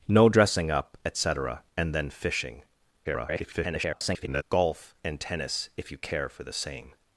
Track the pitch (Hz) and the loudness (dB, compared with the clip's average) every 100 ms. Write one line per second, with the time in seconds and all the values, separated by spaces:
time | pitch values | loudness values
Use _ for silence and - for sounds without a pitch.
0 | - 107 113 110 104 - 80 73 - - | 6 8 10 8 6 4 0 0 -2 -8
1 | 80 - - 71 64 62 _ - 82 78 | -6 -2 -2 -2 -4 -6 _ -4 0 0
2 | 71 - 85 - 65 58 - _ _ _ | -4 -4 -4 -4 -6 -12 -20 _ _ _
3 | - 67 - 78 - - 85 78 82 78 | -6 -4 -4 -6 -4 -4 -2 -2 -2 -2
4 | - 90 - 71 - 90 85 76 - _ | -4 -4 -2 -4 0 2 2 -2 -14 _
5 | 82 76 - 85 67 - - - - 73 | -8 -6 -6 -6 -4 -6 -6 -12 -12 -12
6 | - 78 67 - - - - 67 - - | -6 -4 -4 -8 -10 -8 -8 -10 -16 -20
7 | _ | _